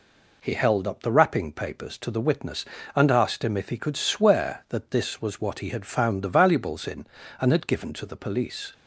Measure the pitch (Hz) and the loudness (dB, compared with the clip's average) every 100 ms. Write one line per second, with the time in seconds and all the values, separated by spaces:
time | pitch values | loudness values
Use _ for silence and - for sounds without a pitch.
0 | _ _ _ _ - - 120 104 95 - | _ _ _ _ -6 2 2 2 0 -4
1 | 120 123 156 110 80 - 98 - - - | 2 4 4 2 -4 -6 -8 -8 -12 -8
2 | - 113 135 - - 76 - - - - | -6 -2 0 -2 -4 -10 -12 -16 -4 4
3 | 143 123 104 - 117 101 - 117 151 143 | 6 6 4 0 -2 -2 -4 -4 -4 -4
4 | - - 214 139 67 - _ 117 - 123 | -4 4 4 4 0 -6 _ -6 0 -2
5 | - - 110 - 104 - 95 107 98 - | -2 -4 -6 -2 -4 -4 -6 -6 -4 0
6 | 117 95 95 131 185 151 85 73 - 76 | 2 0 2 4 6 4 -2 -6 -8 -8
7 | - - - - 127 160 - 117 - - | -14 -20 -20 0 2 2 0 -4 -4 -10
8 | 101 - - 104 120 - - - | -12 -8 -4 -4 -4 -8 -14 -16